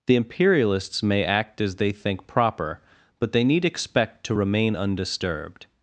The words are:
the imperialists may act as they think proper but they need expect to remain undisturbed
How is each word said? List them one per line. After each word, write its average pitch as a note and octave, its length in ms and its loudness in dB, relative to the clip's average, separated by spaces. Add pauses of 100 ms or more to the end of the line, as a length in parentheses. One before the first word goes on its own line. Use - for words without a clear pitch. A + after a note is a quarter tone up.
the B2+ 80 6
imperialists A#2+ 880 0
may G2+ 200 2
act G2+ 380 -2
as G2 140 -2
they G#2 160 0
think G2+ 360 -6
proper F2 540 -2 (380)
but A2+ 120 -2
they A#2+ 120 2
need D#3 220 2
expect - 600 -2
to A2+ 100 -2
remain G#2+ 420 0
undisturbed F2+ 920 -6 (160)